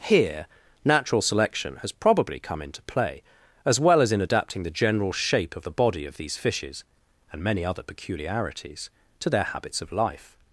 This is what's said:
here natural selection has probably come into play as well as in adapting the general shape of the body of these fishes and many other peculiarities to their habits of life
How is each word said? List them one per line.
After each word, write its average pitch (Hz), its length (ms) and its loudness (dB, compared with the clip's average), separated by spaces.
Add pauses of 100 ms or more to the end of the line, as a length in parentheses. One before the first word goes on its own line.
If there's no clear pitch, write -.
here 85 460 4 (360)
natural 135 380 4
selection - 560 0
has - 140 -8
probably 175 480 2
come 78 220 -6
into 71 200 -12
play 101 400 -4 (440)
as 127 140 2
well 160 220 6
as 113 120 4
in 101 80 2
adapting 95 420 0
the 85 80 -4
general 104 420 0
shape - 440 0
of 87 80 -12
the 87 80 -8
body 92 340 0
of 67 120 -12
these 73 200 -8
fishes - 480 -6 (480)
and 80 100 -10
many 98 220 0
other 90 180 -4
peculiarities 80 1080 -8 (300)
to 170 100 -2
their 107 140 2
habits - 380 -8
of - 100 -12
life 98 420 -2 (180)